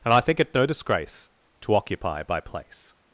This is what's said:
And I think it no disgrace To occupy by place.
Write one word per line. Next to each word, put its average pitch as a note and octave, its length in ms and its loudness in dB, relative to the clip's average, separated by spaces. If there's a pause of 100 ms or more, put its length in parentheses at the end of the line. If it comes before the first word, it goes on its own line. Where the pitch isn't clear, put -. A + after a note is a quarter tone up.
And A#2 100 4
I A#2+ 80 6
think D#3+ 200 0
it - 140 0
no C3 120 4
disgrace - 640 -4 (320)
To G#2+ 140 2
occupy E2 480 -2
by E2 160 -4
place. - 540 -14 (200)